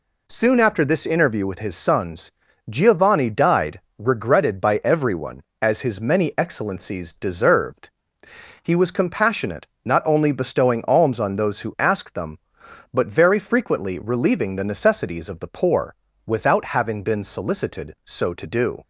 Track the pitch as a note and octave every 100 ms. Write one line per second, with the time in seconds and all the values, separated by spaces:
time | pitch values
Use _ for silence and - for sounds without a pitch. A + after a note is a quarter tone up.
0 | _ _ _ - A#3 B3+ A3 G#3+ C#3 D#3
1 | - E3 C#3+ G#2+ G2 F#2+ G#2+ - - C#3+
2 | E2+ D#2+ - _ _ _ - A2+ G#3+ E3+
3 | F#3+ F#3+ A#2+ G#2 D#3+ C3 D#2 D2+ _ -
4 | G#2+ A#2 G#2+ E3 C#3 F#2+ G#2 G#2+ A#2 D#3+
5 | B2+ E2+ C#2+ B1+ _ _ A2 G#2+ B2+ G2
6 | A2+ F#3 E3 - F3 - G#2+ F#2 - F#2+
7 | E2+ - G#2 F2 B2+ C#3+ C2+ - - _
8 | _ _ - - - - - E3+ F3+ -
9 | F3+ - A3 G#3 G#2 E2 - _ A2 C#3+
10 | D#3+ D3+ D3+ C3 B2+ - B2+ A#2 - C#3+
11 | D#3 A#2+ G2+ G2 G#2+ G2+ A2 - D3 F#3+
12 | - - D#2+ D#2 _ _ - - _ B2+
13 | A2+ G#2 F3 G3+ - B3 - D#3 F#2+ F2+
14 | G#2 B2 D#3 A3+ G2+ F#2+ G2+ G2+ A3 G#3
15 | G2+ E2+ E2 E2+ F2 - F3+ A2+ C2 _
16 | _ _ - A2 C#3 F#3 - B2+ A2 G#2+
17 | G2+ G#2+ F#2+ - G2 G3 A2 - D2+ -
18 | - - G2 F2 E2 A#2 A#2 -